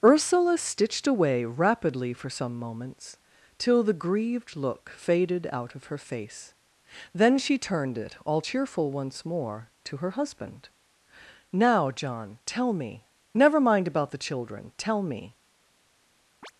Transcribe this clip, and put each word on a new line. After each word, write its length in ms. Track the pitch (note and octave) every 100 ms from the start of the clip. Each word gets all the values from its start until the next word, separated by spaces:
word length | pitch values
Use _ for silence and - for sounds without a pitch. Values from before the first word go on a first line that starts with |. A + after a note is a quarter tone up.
Ursula 540 | A3 D4+ - F4+ F4 E4+
stitched 480 | - - G#3 -
away 400 | D4 B3 D3+ B2
rapidly 640 | A#2 B2 F#3 A#3 E3+ C3 B2
for 180 | A#2+ C#3
some 280 | - B2+ A#2+
moments, 640 | A#2 A2+ B2+ - - - _ _ _ _
till 240 | A#3+ A#3+
the 100 | G#3+
grieved 600 | E3+ E3+ G3+ A3+ A#3+ -
look 340 | D3+ C3+ A#2 -
faded 580 | - - F3 F3+ F3+ E3+
out 240 | B2+ A#2+
of 100 | C3+
her 120 | - C#3+
face; 580 | - A#2+ G#2 - - _ _ _ _ - -
then 240 | E3+ A3+ C4+
she 220 | - C4+
turned 400 | - F3 C3+ A#2
it, 180 | G2 -
all 160 | - D#3
cheerful 540 | - B3+ C4+ - D3
once 340 | C#3 C3+ - D#3+
more, 460 | F3 A#2+ G#2+ A#2 _
to 140 | - C3+
her 160 | F3
husband. 560 | G#3 D4 - - G2+ - _ _ _ _ - - - _
"Now, 380 | F3+ A#3+ A3 C#3
John, 480 | B2+ C#3 A#2 G#2 A2 -
tell 260 | A3+ B3+
me. 360 | F#3 A#2+ G2 _ _ _
Never 260 | A3 C#4+ D4+
mind 280 | B3+ G#3 F3
about 240 | D3+ C#3+
the 120 | C#3
children. 480 | - C3+ A2+ G#2 G2+ -
Tell 240 | G3+ G#3+
me." 340 | F#3 A2 G#2+ _ _ _ _ _ _ _ _ _ _ _ -